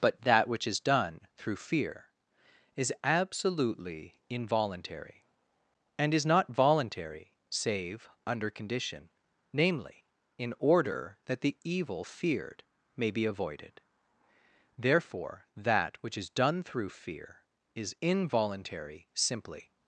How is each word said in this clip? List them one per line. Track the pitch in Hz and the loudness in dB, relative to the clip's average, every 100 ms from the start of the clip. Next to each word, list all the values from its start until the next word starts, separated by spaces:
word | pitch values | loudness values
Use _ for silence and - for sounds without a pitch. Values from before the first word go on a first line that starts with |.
But | 117 - | 2 2
that | 127 113 117 | 6 6 6
which | 113 | 0
is | 117 98 | -2 -2
done | - 139 90 80 - | 2 2 2 -6 -20
through | - - 101 | -8 -6 -6
fear, | - 160 92 - - _ _ _ _ _ _ | -2 -2 -2 -6 -18 _ _ _ _ _ _
is | - 127 - | -4 -4 0
absolutely | 135 165 190 - 196 170 120 - 90 78 85 _ _ | 2 2 2 0 0 2 0 0 -8 -8 -12 _ _
involuntary; | 120 113 113 104 90 - 80 - - _ _ _ _ _ _ _ | -6 0 2 2 -2 -8 -10 -12 -18 _ _ _ _ _ _ _
and | - 151 | -2 2
is | 156 | 2
not | 147 175 185 | 4 4 4
voluntary, | 127 135 156 113 - 80 78 - _ _ | 4 6 6 2 -6 -8 -10 -14 _ _
save | - - 101 87 110 - _ | -4 -2 -2 -4 -8 -14 _
under | - 117 110 | -4 -2 -4
condition, | - 104 123 - 73 - _ _ _ _ | -6 -6 -4 -4 -10 -16 _ _ _ _
namely, | 139 175 165 78 - _ _ _ - | 2 2 2 -6 -16 _ _ _ -8
in | 120 - | -8 0
order | 139 175 123 65 78 - | 6 6 4 -4 -8 -14
that | - 131 | -6 0
the | 143 - | 0 -2
evil | 165 180 165 87 | -4 -2 -2 -6
feared | 90 - 175 120 71 - _ _ _ | -8 -4 0 0 -4 -14 _ _ _
may | - 113 | -2 -2
be | 104 | 0
avoided. | 110 101 85 73 - - _ _ _ _ _ _ _ _ _ - | -2 -2 -4 -6 -14 -20 _ _ _ _ _ _ _ _ _ -2
Therefore | 123 165 - 92 73 - _ - | 2 2 2 -8 -8 -10 _ -4
that | 107 107 82 - | 2 2 2 -6
which | 117 107 | -8 -8
is | 92 | -4
done | - 131 175 | 2 2 2
through | 175 131 98 | -4 -6 -6
fear, | - - 73 73 - _ _ _ | -8 -12 -10 -12 -20 _ _ _
is | - 98 - | -8 -8 -2
involuntary | 165 190 175 117 107 98 95 87 73 78 _ | 0 0 2 2 0 -2 -8 -10 -10 -14 _
simply. | - - 113 - 76 - _ | -4 -2 -4 -8 -14 -14 _